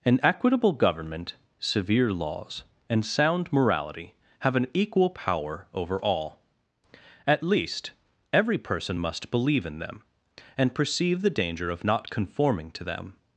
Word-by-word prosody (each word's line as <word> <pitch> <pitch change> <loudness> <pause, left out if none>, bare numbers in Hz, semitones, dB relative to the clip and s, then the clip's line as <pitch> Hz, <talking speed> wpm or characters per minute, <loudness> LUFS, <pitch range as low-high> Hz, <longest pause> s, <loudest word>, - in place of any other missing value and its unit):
An 125 0 +5
equitable 235 +2 +4
government, 80 - -1 0.2
severe 110 +4 +2
laws, 85 -5 -6 0.3
and 110 -2 +1
sound 160 +8 +2
morality 85 - +1 0.2
have 130 -1 +1
an 125 0 +2
equal 190 -1 +3
power 80 - -4
over 95 +1 -3
all; 80 -4 -2 0.9
at 150 +1 +4
least, 195 +5 0 0.4
every 205 0 +4
person 90 - -4
must 85 -1 -5
believe 125 - +2
in 80 0 -9
them, - - -10 0.5
and 130 -2 +2
perceive 170 +5 +1
the 205 - +4
danger 85 - -2
of 85 0 -6
not 105 +2 +1
conforming 105 - -1
to - - -10
them. - - -8
115 Hz, 140 wpm, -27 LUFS, -, 0.9 s, An